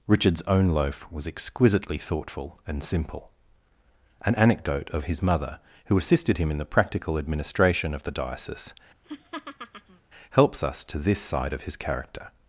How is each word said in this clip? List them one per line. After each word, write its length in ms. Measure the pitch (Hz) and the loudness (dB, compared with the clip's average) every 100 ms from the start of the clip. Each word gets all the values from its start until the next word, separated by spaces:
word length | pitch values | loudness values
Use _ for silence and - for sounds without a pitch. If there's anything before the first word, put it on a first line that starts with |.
| - | 4
Richard's 340 | 104 101 82 | 6 6 2
own 260 | - 95 95 | 2 4 4
loaf 360 | 78 71 - - | 4 0 -4 -12
was 160 | 80 76 | -8 -8
exquisitely 680 | - - - 123 98 - 80 | -6 -10 4 4 4 -2 -10
thoughtful 600 | - 80 - - 71 - - | -4 -6 -4 -10 -12 -14 -8
and 160 | 73 | -6
simple. 480 | - 85 78 76 - _ _ _ _ _ _ _ _ _ | -2 -2 -4 -10 -16 _ _ _ _ _ _ _ _ _
An 120 | - | -2
anecdote 540 | 107 113 107 - 71 - | 4 4 4 0 -4 -4
of 140 | 80 | -6
his 160 | 73 80 | -4 -2
mother, 380 | 92 82 69 - _ _ | 0 0 -2 -12 _ _
who 120 | _ 98 | _ 2
assisted 400 | - 170 - - | 4 2 2 0
him 140 | 78 | 0
in 60 | 76 | -2
the 80 | |
practical 520 | 73 - 92 92 - 78 | 0 0 0 -4 -4 -4
administration 760 | 73 76 73 - 92 87 80 | -4 -6 -4 2 4 4 -4
of 100 | 73 | -6
the 80 | - | -8
diocese, 640 | 69 64 62 - - - - _ _ _ 294 _ 311 - - 240 - _ 185 _ - - | -6 -6 -8 -10 -10 -12 -14 _ _ _ -18 _ -14 -14 -18 -18 -20 _ -20 _ -20 -2
helps 320 | - 143 - | 4 4 2
us 200 | 69 - - | -6 -6 -8
to 120 | 76 | -2
this 220 | 80 98 | 0 0
side 340 | - 69 67 | 0 -2 -4
of 100 | 73 | -6
his 120 | - - | -8 -8
character. 560 | - 65 - - - _ | -4 -4 -6 -16 -18 _